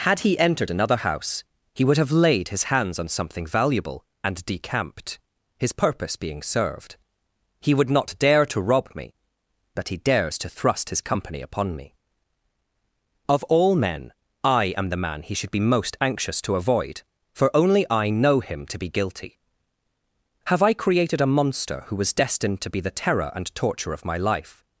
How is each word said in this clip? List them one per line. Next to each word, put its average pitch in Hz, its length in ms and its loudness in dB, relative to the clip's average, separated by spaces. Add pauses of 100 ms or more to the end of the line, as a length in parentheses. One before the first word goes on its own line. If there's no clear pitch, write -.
Had 185 200 2
he 190 180 2
entered 165 320 2
another 107 240 2
house - 480 -4 (320)
he 131 80 0
would 143 160 4
have 143 120 0
laid 151 360 4
his - 180 -4
hands 107 320 0
on 85 100 -4
something 85 380 -4
valuable 110 580 -2 (200)
and 95 240 -4
decamped, - 720 -6 (400)
his 127 140 -2
purpose - 420 -2
being 76 260 -8
served. - 540 -4 (640)
He 147 160 2
would 131 160 2
not 139 260 0
dare 147 300 4
to 107 140 -2
rob 123 340 0
me, 62 180 -12 (600)
but - 140 -6
he 92 80 -4
dares 98 420 0
to 87 100 -8
thrust - 400 0
his - 120 -2
company - 380 -4
upon 92 360 -4
me. 69 180 -14 (1400)
Of 143 140 2
all 180 320 4
men, 80 360 0 (320)
I 113 320 2
am 95 140 -2
the 87 140 -2
man 76 180 -6
he - 140 -8
should - 160 -6
be 107 240 2
most - 260 -4
anxious 131 400 -2
to 101 140 -2
avoid, 90 480 -2 (280)
for - 240 0
only 190 320 4
I 107 220 2
know 127 300 4
him 73 280 -8
to - 120 -10
be 90 100 -6
guilty. 95 480 -4 (1080)
Have 180 180 2
I 220 100 6
created 175 480 2
a 139 60 4
monster 139 600 0
who - 80 -4
was 98 160 0
destined 110 500 0
to - 100 -8
be 98 80 -4
the 90 180 -4
terror 101 380 -2
and 92 180 -8
torture - 400 -4
of - 120 -10
my 85 120 -4
life? 92 480 -4 (160)